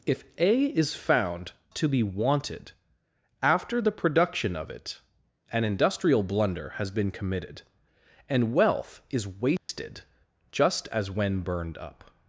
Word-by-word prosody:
If 140 - 0 0.2
A 220 +11 +5
is 160 - +1
found 85 0 +1 0.2
to 155 - +1
be 135 -5 +2
wanted, 125 +9 -1 0.7
after 240 0 +3
the 215 -2 +2
production 165 - +2
of 80 - -7
it, - - -9 0.5
an 115 0 +2
industrial 105 0 +3
blunder 100 -2 -1
has 100 -2 -5
been 100 -1 -1
committed, 95 -3 -6 0.7
and 120 -4 +2
wealth - - +2
is 115 -6 -2
wasted 125 - -3 0.5
just - - +2
as 105 -3 -2
when 95 -2 -1
burned 85 -3 -5
up. - - -15
110 Hz, 130 wpm, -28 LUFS, 95-145 Hz, 0.7 s, A